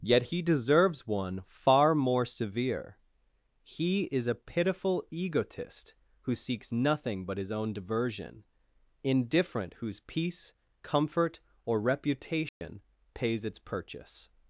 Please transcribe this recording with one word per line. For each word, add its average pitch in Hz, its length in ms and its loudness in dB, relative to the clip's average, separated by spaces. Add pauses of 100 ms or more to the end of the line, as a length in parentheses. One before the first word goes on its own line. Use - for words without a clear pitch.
Yet 117 220 4
he 170 200 -4
deserves 160 640 4
one 95 400 -2
far 143 480 6
more 127 300 4
severe. 110 720 -4 (640)
He 185 420 -2
is 123 240 -2
a 117 80 0
pitiful 180 720 -2
egotist, - 840 -6 (260)
who 123 140 -2
seeks - 360 -6
nothing 120 540 0
but 95 140 -4
his 98 120 -4
own 110 220 -2
diversion; 101 720 -4 (600)
indifferent 131 760 0
whose 107 240 -8
peace, - 500 -6 (300)
comfort, 156 580 0 (240)
or 113 160 0
reputation 131 1040 -4 (320)
pays 113 320 -2
its 104 120 -6
purchase.' - 680 -10 (220)